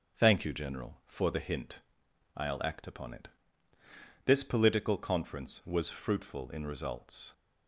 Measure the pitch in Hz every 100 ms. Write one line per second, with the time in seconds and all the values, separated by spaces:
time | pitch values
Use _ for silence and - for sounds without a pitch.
0 | _ - 113 92 80 73 73 67 58 -
1 | _ - 90 82 - 78 - - _ _
2 | _ _ _ - 73 67 78 - - -
3 | 64 57 - _ _ _ _ _ - -
4 | - - - 139 - 117 110 107 107 104
5 | - 90 80 71 67 - - 85 82 -
6 | - 101 - 69 64 76 73 73 71 60
7 | - - - - _ _